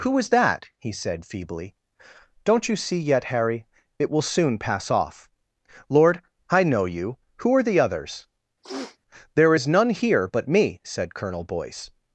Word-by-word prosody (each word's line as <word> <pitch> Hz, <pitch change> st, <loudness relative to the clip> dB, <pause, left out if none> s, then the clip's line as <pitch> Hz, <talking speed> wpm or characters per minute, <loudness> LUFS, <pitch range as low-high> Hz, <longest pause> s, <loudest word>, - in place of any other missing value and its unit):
"Who 260 Hz, +2 st, +1 dB
is 255 Hz, -, -1 dB
that?" 240 Hz, 0 st, +3 dB
he 115 Hz, -6 st, -9 dB
said 85 Hz, -3 st, -6 dB
feebly. 90 Hz, -2 st, -11 dB, 0.7 s
"Don't 225 Hz, +2 st, +3 dB
you 210 Hz, -, 0 dB
see 180 Hz, +1 st, -3 dB
yet, 145 Hz, -6 st, +1 dB
Harry? 115 Hz, -2 st, -2 dB, 0.3 s
It 145 Hz, -, -1 dB
will 155 Hz, +1 st, +1 dB
soon 150 Hz, -, +1 dB
pass -, -, -4 dB
off." -, -, -2 dB, 0.6 s
"Lord, 165 Hz, +5 st, +5 dB, 0.3 s
I 180 Hz, +1 st, +5 dB
know 125 Hz, -, +1 dB
you. 90 Hz, +9 st, -7 dB, 0.2 s
Who 245 Hz, +2 st, +2 dB
are 265 Hz, -, +6 dB
the 220 Hz, -8 st, +3 dB
others?" -, -, -4 dB, 1.1 s
"There 160 Hz, +1 st, +7 dB
is 150 Hz, -3 st, +2 dB
none 210 Hz, +8 st, +4 dB
here 215 Hz, -, +1 dB
but 95 Hz, -, -4 dB
me," -, -, +2 dB
said -, -, -7 dB
Colonel 90 Hz, -4 st, -7 dB
Boyce. -, -, -9 dB
150 Hz, 165 wpm, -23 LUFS, -, 1.1 s, There